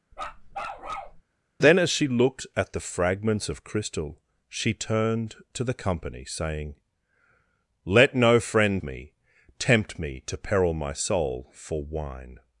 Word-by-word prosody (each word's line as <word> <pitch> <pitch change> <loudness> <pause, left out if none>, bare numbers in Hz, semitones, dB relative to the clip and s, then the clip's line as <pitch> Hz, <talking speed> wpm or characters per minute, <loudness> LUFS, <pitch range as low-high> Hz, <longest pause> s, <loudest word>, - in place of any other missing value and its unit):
Then, 155 +6 +9
as 175 -4 +3
she 150 - +2
looked 125 +1 +1
at - - -2
the - - -5
fragments 100 +4 -1
of - - -8
crystal, 85 -7 -6 0.3
she 115 - -1
turned 110 +1 -2 0.2
to - - -4
the 130 0 -3
company, 80 - -6
saying: 75 -1 -6 1.1
"Let - - +7
no 120 -1 +7
friend 105 -4 +2
me 60 -2 -12 0.5
tempt 105 -6 +3
me 70 -5 -9
to - - -6
peril 90 -4 +1
my 75 -3 -6
soul 60 - -2
for 80 -2 -7
wine. 70 -4 -10
95 Hz, 130 wpm, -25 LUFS, 75-115 Hz, 1.1 s, Then